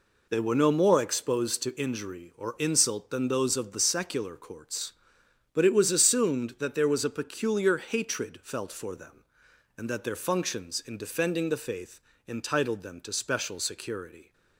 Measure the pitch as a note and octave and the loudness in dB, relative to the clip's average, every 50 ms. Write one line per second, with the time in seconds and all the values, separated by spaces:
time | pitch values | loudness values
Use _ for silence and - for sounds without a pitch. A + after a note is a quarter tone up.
0 | _ _ _ _ _ _ A#2 A2+ A2+ A2+ A#2 C3+ D3+ D3+ D3+ D#3 F3 G3+ F#3 C#3+ | _ _ _ _ _ _ -2 0 0 2 4 6 6 6 6 6 6 8 6 6
1 | A#2 - - - - - B2 A#2+ A#2+ A2+ - - - B2+ B2+ - C#3 C3 A#2+ G#2+ | 4 0 -4 -4 0 0 0 0 2 0 -2 -2 -4 -6 -4 -4 -4 -4 -4 -4
2 | G#2 F#2+ F2+ F2 F2 E2+ _ - G2+ A2+ A#2+ - D3+ D#3 D#3+ D3 - B2 G#2+ G#2 | -6 -8 -10 -12 -14 -18 _ -8 -8 -8 -4 -2 -2 2 4 4 2 2 0 -6
3 | - _ - B2+ B2+ B2+ C3 C3 C3 B2+ C3 C3+ A#2 G#2 F#2+ G#2+ - - - E3+ | -6 _ -4 -2 0 0 2 2 2 2 0 -2 -4 -6 -2 0 0 0 0 -2
4 | F#3 - - C3+ G#2 F#2 E2 D#2+ - - F#2 D#2 D2+ _ - - - - _ _ | -4 -4 -4 -4 -4 -6 -10 -16 -16 -16 -16 -18 -12 _ -8 -8 -8 -10 _ _
5 | _ _ _ _ _ _ _ _ _ _ _ D#3 E3 F#3+ G#3 G#3+ F#3+ F3 F#3 D#3+ | _ _ _ _ _ _ _ _ _ _ _ 4 4 6 6 6 4 4 4 6
6 | - - - B3 A#3 F3+ C#3 B2+ A#2+ A#2 - _ C#3+ C#3+ - D#3 D3+ D3 D3 C3+ | 6 6 6 4 4 2 2 -2 -4 -8 -6 _ -6 -4 0 2 4 4 4 2
7 | C#3 C#3+ - - C#3+ - - - A3 A3+ A3 G#3 F#3+ F#3+ F3 D#3 - - - A3+ | 0 -2 -2 -4 -8 -8 -6 -2 0 0 0 4 4 4 2 2 -2 -4 -2 -2
8 | A3 - - - A2+ F#2+ E2+ - _ - - A#2+ G2+ F#2 - - - G2+ F#2 E2+ | -2 -2 -4 -6 -6 -8 -8 -18 _ -8 -6 -6 -6 -6 -10 -10 -8 -8 -8 -10
9 | - - _ - _ _ _ _ _ _ _ _ _ _ _ - A2 A#2 A#2+ A2+ | -14 -20 _ -20 _ _ _ _ _ _ _ _ _ _ _ -10 -6 -4 -4 -4
10 | - A#2+ G#2 - - - F3+ F#3 D#3 - - G#2+ F2 E2+ E2 - - - A#2 G#2 | -4 -6 -6 -4 -2 0 0 0 0 -2 -6 -6 -8 -8 -10 -10 -8 -8 -10 -10
11 | G#2+ - - - E3 F3 F3 E3 E3 D#3+ D#3 C#3 - - G#2 F2+ F2+ - - - | -10 -6 -2 -2 0 0 0 -2 -2 -2 -2 -4 -4 -8 -8 -8 -8 -14 -18 -20
12 | _ _ _ _ _ - A#2 A2+ - - D3 D3+ C#3 A#2+ A2+ G2+ - G2 F2 F2 | _ _ _ _ _ -10 -8 -8 -4 0 0 0 2 0 -2 -4 -6 -12 -14 -12
13 | - - G2 - - - C3 A#2 - - G2+ F2 - - - - - - A2 G2 | -12 -8 -6 -6 -2 -2 -2 -2 -2 -6 -6 -6 -6 -6 -6 -8 -8 -8 -8 -8
14 | F2+ E2 D#2+ E2+ - _ _ _ _ _ _ | -8 -12 -18 -20 -20 _ _ _ _ _ _